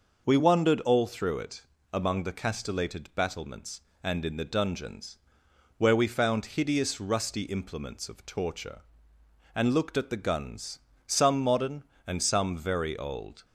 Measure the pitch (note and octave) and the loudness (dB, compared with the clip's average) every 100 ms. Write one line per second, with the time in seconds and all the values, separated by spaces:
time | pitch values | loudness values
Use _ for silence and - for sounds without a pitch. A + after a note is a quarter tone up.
0 | _ _ - C#3 D#3+ F3 D#3+ D3+ B2 B2 | _ _ 4 6 6 6 6 4 4 4
1 | A#2 - F#2 C#2 G#1 - _ _ _ F#2+ | 4 -2 -2 -2 -6 -14 _ _ _ -2
2 | F#2 F#2+ F2+ - A#2 A2 - F#2 F2 E2+ | 0 0 -2 -4 -4 -4 -4 -2 -2 -6
3 | D#2 - F#2 - D2 A1+ - - _ _ | -8 -2 -2 -2 -10 -12 -12 -14 _ _
4 | F#2+ F2 D#2+ D#2 D#2+ G#2+ G2+ F2 A#1+ G1+ | -4 -2 -2 -4 -2 0 0 -2 -8 -12
5 | - - _ _ _ _ _ _ A2+ A2+ | -16 -20 _ _ _ _ _ _ 4 6
6 | A#2 A#2 A#2 A2+ - - D3 C#3+ C3 - | 4 2 2 2 -2 -4 0 0 0 -4
7 | G2 A2 - G#2+ F#2+ F#2+ F2+ D#2 C2+ - | -2 0 0 -6 -4 -4 -4 -8 -8 -10
8 | - - - - F2 - - - - - | -12 -12 -10 -4 -4 -6 -12 -14 -20 -20
9 | _ _ _ _ _ A2+ A#2+ C#3+ D#3 C#3 | _ _ _ _ _ -2 2 2 0 -4
10 | C3 A2 F#2 D#2+ C2+ A1 - - _ _ | -4 -4 -2 -2 -4 -12 -12 -14 _ _
11 | - - C#3 C#3 C3 B2 C3+ D3 - _ | -4 4 4 4 2 2 0 -6 -14 _
12 | - F2+ - G2+ F#2+ E2+ E2 F2+ D#2+ - | -6 -2 0 2 0 -2 -2 0 -2 -4
13 | C#2+ B1+ G#1 G#1+ _ | -6 -8 -10 -16 _